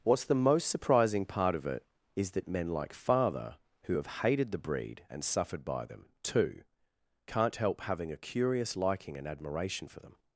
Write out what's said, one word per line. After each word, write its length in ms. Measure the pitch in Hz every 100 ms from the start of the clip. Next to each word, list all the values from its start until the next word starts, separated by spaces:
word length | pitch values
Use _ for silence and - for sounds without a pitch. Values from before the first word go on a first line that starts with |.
What's 220 | 110 131
the 80 | -
most 340 | 135 131 156 -
surprising 600 | - - 127 113 104 95
part 260 | 104 92
of 140 | 82 69
it 180 | 64 _ _ _
is 160 | - 98
that 160 | 95 -
men 220 | 90 85
like 220 | 80 69
father, 640 | - - 127 117 67 57 - _ _
who 140 | - 82
have 100 | 71
hated 460 | - 113 139 123
the 60 | 95
breed 480 | 78 69 57 57 -
and 140 | 69
suffered 400 | - - 87 82
by 220 | 67 64 58
them, 200 | 50 - _
too, 400 | - 123 85 50 - _ _ _ _ _ -
can't 300 | 113 117 -
help 240 | 107 -
having 320 | - 87 82
a 40 | 73
curious 580 | - 120 127 127 117 92
liking 400 | 92 95 - 69
and 100 | 73
admiration 600 | 73 76 76 95 - 80
for 120 | -
them. 160 | - - _